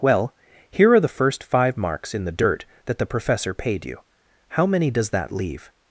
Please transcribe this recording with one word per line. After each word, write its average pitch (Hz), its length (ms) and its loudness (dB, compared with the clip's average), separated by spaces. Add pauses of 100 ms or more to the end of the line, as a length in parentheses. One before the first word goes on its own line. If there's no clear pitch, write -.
"Well, 120 320 2 (380)
here 220 220 6
are 233 60 8
the 165 80 2
first - 360 -2
five 127 340 2
marks 85 380 -6
in 98 100 -4
the 87 60 -2
dirt 92 340 0 (200)
that - 120 -4
the - 80 0
Professor 110 480 -2
paid 98 320 -6
you. 62 140 -10 (500)
How 165 160 0
many 180 240 2
does 117 220 -2
that 90 200 -4
leave?" 92 400 -8 (200)